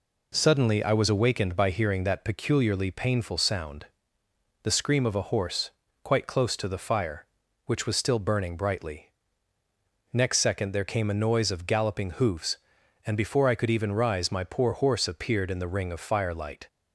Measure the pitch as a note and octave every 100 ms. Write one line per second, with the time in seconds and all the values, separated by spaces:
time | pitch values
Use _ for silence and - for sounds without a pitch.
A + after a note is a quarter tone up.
0 | _ _ _ - D#3 D3 A#2 G#2+ G#2 A2
1 | G#2+ G2+ A#2+ B2 F#2+ F2 G2 F2 G#2+ F#2+
2 | F#2 F#2 - - - D3 A2+ G2 F#2+ -
3 | B2+ B2 - F2 - G2 D#2 D2 - _
4 | _ _ _ _ _ _ A2 - - C#3+
5 | A#2+ G2 - A#2 F2 - - _ _ _
6 | - C3+ - C3+ A#2+ - G2 F#2 - A2
7 | E2+ D2+ _ _ _ _ - A2+ - G#2
8 | - A#2 F#2+ G#2 F2+ E2+ G2 G2 D#2+ D2+
9 | - _ _ _ _ _ _ _ _ _
10 | _ A#2 B2+ - A#2 G2+ G2+ G2+ F#2+ A#2
11 | G#2 G2+ A2 A#2 G#2 F2+ F2 A2 A2 -
12 | F#2+ - B2 E2 - - _ _ _ _
13 | - G#2+ G#2 C#3+ C3+ A#2 A2+ A2+ G#2+ G2+
14 | A#2+ F#2+ - F#2 F#2 - B2 - C3+ A2+
15 | - E2+ - G#2+ F2+ F#2 F2 G2 F#2 E2+
16 | - G#2 F#2 E2 D2 - - _ _